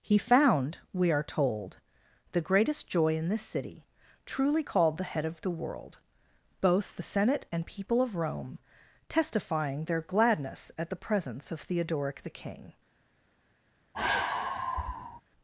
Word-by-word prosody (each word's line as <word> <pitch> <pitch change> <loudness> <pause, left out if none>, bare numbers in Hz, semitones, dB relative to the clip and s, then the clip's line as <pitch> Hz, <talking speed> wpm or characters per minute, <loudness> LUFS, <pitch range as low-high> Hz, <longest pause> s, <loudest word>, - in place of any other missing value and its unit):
"He 210 - +5
found", 215 - +5
we 180 -2 +3
are 145 -1 +2
told, 110 -11 -2 0.5
"the 175 - +1
greatest 200 - +3
joy 160 -2 +3
in 160 +2 -2
this 215 +2 0
City, - - -4 0.4
truly 290 +4 +1
called 160 - +3
'the 185 +1 -5
head 155 -1 -2
of 160 0 -6
the 185 - -1
world,' 170 - -7 0.6
both 185 +1 +3
the - - -6
Senate 210 +11 +1
and 165 0 -2
People 220 +4 -1
of 250 -7 0
Rome 165 -2 -4 0.5
testifying 160 - +1
their 165 0 -1
gladness 185 - +1
at 165 +2 -4
the 190 -2 -7
presence 145 - -2
of 165 - -5
Theodoric 160 -5 -3
the - - -8
King. - - -13
175 Hz, 135 wpm, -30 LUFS, 160-210 Hz, 0.6 s, He